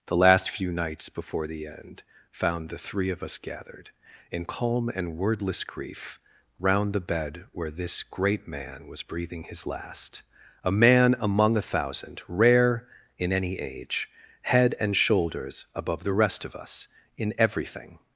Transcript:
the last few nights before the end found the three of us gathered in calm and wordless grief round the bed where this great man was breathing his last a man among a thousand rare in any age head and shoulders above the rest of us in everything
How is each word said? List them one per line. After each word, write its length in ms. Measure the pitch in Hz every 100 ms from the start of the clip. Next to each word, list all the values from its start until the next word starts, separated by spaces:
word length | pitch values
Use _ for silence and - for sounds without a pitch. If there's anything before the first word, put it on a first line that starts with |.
| -
the 80 |
last 340 | 87 92 92 -
few 220 | - 92
nights 380 | 85 82 78 -
before 380 | - - 82 78
the 200 | 80 76
end 360 | 76 - - _ _ _
found 380 | - 87 85 80
the 80 | 82
three 320 | - 104 95
of 140 | 85
us 140 | 78 -
gathered 540 | - 71 - - - _ _ - _
in 160 | 85
calm 440 | 85 - 120 120 117
and 280 | - 87 82
wordless 460 | 101 107 95 87
grief 560 | - - 69 - - - _ _ _ _
round 340 | 95 101 101
the 80 | 101
bed 440 | 87 82 78 78 -
where 200 | - 80
this 320 | 80 90 -
great 440 | - - 98 104 -
man 400 | 73 65 69 76
was 160 | 73
breathing 400 | - 82 85 85
his 220 | - -
last 560 | 71 69 78 - - - _ _ - _
a 80 | -
man 440 | 101 117 127 123 123
among 380 | 107 101 107 110
a 40 |
thousand 600 | - 85 69 67 - - -
rare 600 | 87 117 123 123 117 - - _ _
in 140 | 90
any 280 | 95 92 92
age 500 | 71 65 64 - - - - _
head 320 | - 127 123 -
and 160 | 104
shoulders 720 | 101 - 104 85 78 67 - -
above 300 | - 80 82
the 100 | 98
rest 320 | 98 104 -
of 100 | -
us 320 | - - - - _ _ -
in 160 | 107 -
everything 600 | 110 - 73 - - 82 _